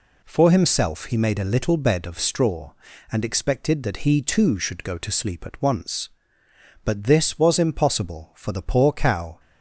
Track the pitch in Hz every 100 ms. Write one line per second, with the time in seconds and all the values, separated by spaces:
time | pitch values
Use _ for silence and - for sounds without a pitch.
0 | _ _ - - 170 180 175 - 95 78
1 | - 113 110 101 98 120 - 165 131 90
2 | 87 85 - - 120 82 76 _ - -
3 | - 113 113 - - 135 - 156 110 -
4 | 143 147 - - 208 98 - 92 - 87
5 | - - 104 85 - - 139 107 - -
6 | - _ _ _ _ _ - _ - 104
7 | 104 156 - - 165 165 165 147 143 -
8 | 87 80 80 _ - 95 - 127 143 -
9 | 135 92 85 80 _ _